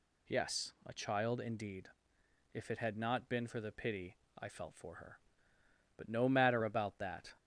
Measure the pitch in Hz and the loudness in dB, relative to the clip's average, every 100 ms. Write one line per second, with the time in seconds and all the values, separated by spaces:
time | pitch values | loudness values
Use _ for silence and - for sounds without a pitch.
0 | _ _ _ 127 78 - - _ - - | _ _ _ 0 0 -2 -6 _ -14 -8
1 | - 104 113 123 117 110 107 95 - - | -2 0 2 0 -2 -4 -4 -6 -10 -20
2 | _ _ _ _ _ 113 - 113 113 107 | _ _ _ _ _ -10 -6 -2 -2 0
3 | 117 123 - 120 120 120 107 - 120 101 | 0 0 2 -2 0 -4 -6 -4 -2 -2
4 | 90 - _ - 107 - 80 - 82 82 | -6 -12 _ -10 -10 -8 -10 -10 -12 -12
5 | - - _ _ _ _ _ _ _ - | -16 -18 _ _ _ _ _ _ _ -14
6 | 98 113 127 131 127 123 110 110 101 - | -2 2 6 8 8 6 2 2 0 -2
7 | 98 85 - - | -6 -6 -12 -18